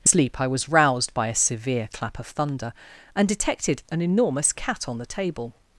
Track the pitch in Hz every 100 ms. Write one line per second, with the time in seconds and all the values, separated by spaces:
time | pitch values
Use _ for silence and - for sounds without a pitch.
0 | - 180 127 - 131 131 - 160 147 123
1 | - - 113 113 - 117 123 123 107 -
2 | 113 - - - 147 135 113 - - -
3 | - - 202 208 - - - 143 _ 165
4 | 175 196 220 135 151 - - 226 - 117
5 | 120 - 185 151 117 - _